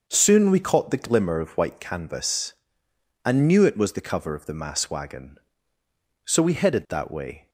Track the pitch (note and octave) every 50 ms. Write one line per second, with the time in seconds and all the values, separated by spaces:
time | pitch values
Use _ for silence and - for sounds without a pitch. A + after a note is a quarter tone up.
0 | _ _ - - - - G3+ G#3+ G#3 G3 F#3+ F3+ F#3+ - - D#3 - - - B2+
1 | - - A#2 A2+ G2+ E2+ E2 D#2+ D#2+ - - - E2+ D2 - - - - F#2 F2
2 | E2 C#2+ - C2+ - - - - - - _ _ _ _ _ _ _ _ _ _
3 | _ _ _ _ _ B2 B2+ C3+ C#3+ D#3 F3+ G#3 G3+ D#3 - G#2+ G#2 F#2+ - F#2+
4 | - - - E2+ - D#2+ D2+ D2+ - - D2+ D#2+ D#2 D2+ D2 - - - D#2+ D2
5 | C#2+ C#2+ - C2 C2 C2+ D2 _ _ _ _ _ _ _ _ _ _ _ _ _
6 | _ _ _ _ _ - - - D#3+ F3 E3 - - F#3+ C3+ G2+ - _ F2 D#2
7 | C2+ - - D2+ C#2 B1+ C#2+ - _ _